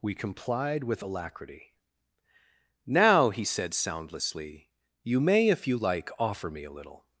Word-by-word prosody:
We 105 -2 -4
complied 130 +9 -4
with 115 -4 -4
alacrity. 90 -4 -11 1.1
Now - - +7
(he - - -6
said - - -2
soundlessly), 80 -1 -4 0.3
you 125 +2 0
may 210 +8 +5
if 185 -7 0
you 125 -1 +1
like 90 -7 -3
offer 100 -6 -4
me 75 -2 -12
a 75 - -13
little. 70 0 -18
100 Hz, 140 wpm, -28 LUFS, 80-125 Hz, 1.1 s, Now